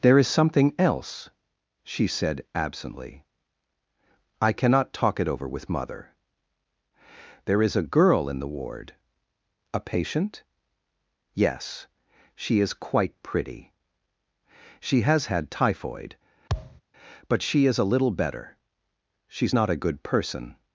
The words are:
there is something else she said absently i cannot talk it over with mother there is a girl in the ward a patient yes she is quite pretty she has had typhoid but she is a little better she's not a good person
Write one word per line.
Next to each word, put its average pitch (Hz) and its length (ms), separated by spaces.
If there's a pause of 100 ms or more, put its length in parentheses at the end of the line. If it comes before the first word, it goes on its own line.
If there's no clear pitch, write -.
there 131 180
is 135 80
something 151 520
else 123 500 (540)
she - 240
said 78 360 (120)
absently 69 680 (1160)
i 110 100
cannot 131 420
talk - 260
it 90 80
over 69 200
with 67 220
mother 64 400 (1400)
there 104 160
is 110 140
a 85 140
girl 143 380
in 69 120
the 69 80
ward 60 480 (800)
a 104 40
patient 156 640 (920)
yes 78 500 (500)
she - 240
is 101 140
quite - 480
pretty 65 520 (1040)
she 127 220
has 143 260
had 85 240
typhoid 80 640 (1120)
but 113 160
she 143 220
is 131 120
a 101 120
little 127 220
better 73 440 (720)
she's - 280
not 110 180
a 78 120
good 78 200
person 64 540 (180)